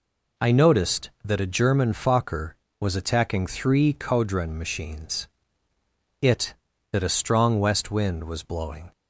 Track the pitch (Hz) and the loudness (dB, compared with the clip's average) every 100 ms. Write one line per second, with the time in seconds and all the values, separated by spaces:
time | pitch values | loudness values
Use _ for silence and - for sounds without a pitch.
0 | _ _ _ _ 120 123 165 117 87 - | _ _ _ _ 2 6 6 6 2 -4
1 | - _ 101 101 95 92 123 139 120 107 | -8 _ -4 -2 -2 0 2 2 0 0
2 | - 127 - 78 80 - _ _ 101 92 | 2 2 0 -6 -8 -14 _ _ -2 -2
3 | - 117 117 98 90 - 131 135 147 139 | 0 0 0 -2 -2 -2 2 4 2 0
4 | - 123 107 95 82 85 82 - 80 76 | 0 0 2 -2 -2 -6 -6 -8 -8 -12
5 | 78 - - _ _ _ _ _ _ _ | -8 -10 -10 _ _ _ _ _ _ _
6 | _ _ 131 113 - - _ _ _ 101 | _ _ 0 0 -4 -10 _ _ _ -2
7 | 92 - - 113 117 110 104 104 - 104 | 0 -2 0 2 2 2 0 0 -2 -2
8 | 101 82 80 80 - 82 78 76 87 _ | -2 -4 -8 -10 -8 -6 -6 -10 -16 _